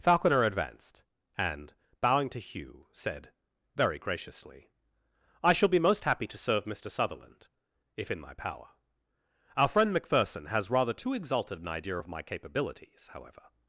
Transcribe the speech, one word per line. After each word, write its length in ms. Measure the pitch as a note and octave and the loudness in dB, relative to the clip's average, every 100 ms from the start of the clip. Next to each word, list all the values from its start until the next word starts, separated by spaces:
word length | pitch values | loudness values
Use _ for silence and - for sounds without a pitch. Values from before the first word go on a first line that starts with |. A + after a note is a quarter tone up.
Falconer 420 | - E3+ F3 C#3 | 6 4 6 4
advanced, 600 | A2+ F#2+ C#2 A1+ - - _ _ _ - | 4 2 -4 -8 -18 -18 _ _ _ -4
and, 360 | F2+ D2 D2+ _ _ _ | -4 -4 -12 _ _ _
bowing 260 | B2 C#3 C3+ | 2 2 0
to 120 | B2 | -6
Hugh 480 | - F#2 C#2 B1 _ | -10 -12 -12 -18 _
said, 400 | - - D2+ - _ _ _ _ | -8 -6 -8 -16 _ _ _ _
very 240 | - A#2+ D2 | -2 -2 0
graciously: 720 | - F2 - - - C2+ _ _ _ _ _ _ _ _ | -4 -4 -6 -14 -16 -20 _ _ _ _ _ _ _ _
"I 100 | E3+ | 2
shall 160 | E3+ G3 | 4 4
be 80 | F3 | 6
most 280 | E3+ G#3 | 4 2
happy 200 | D3+ B2+ | 0 -2
to 140 | A2 - | -4 -4
serve 260 | - G#2+ | 0 0
Mister 240 | G#2+ G#2 G#2 | 0 -8 -6
Sutherland, 600 | - A2 C#2+ A#1+ G1+ - _ _ _ _ | -2 -2 -4 -16 -20 -20 _ _ _ _
if 140 | - G#2 | -10 -6
in 100 | F#2 | -6
my 140 | C#2 | -8
power. 360 | C2+ - B1 A#1 _ _ _ _ _ _ _ _ | -8 -8 -8 -16 _ _ _ _ _ _ _ _
Our 120 | - C#3 | 2 4
friend 280 | G#3 G#3+ | 4 4
MacPherson 520 | F3+ - C#3 G2+ - D2+ | 2 2 2 2 -2 -2
has 240 | A2 G2 | -2 2
rather 240 | B2+ A#2+ | 2 2
too 180 | - B3+ | -2 -4
exalted 480 | C4 D3 B2+ - F2 | -4 -2 -2 -2 -8
an 60 | E2+ | -6
idea 300 | E2 F2 F2+ | -6 -4 -6
of 120 | - | -6
my 140 | E2 | -10
capabilities, 880 | - F2 D2+ C3 A2+ - - - - | -8 -10 -4 -4 -4 -8 -18 -20 -16
however." 300 | - - - - _ | -16 -18 -20 -20 _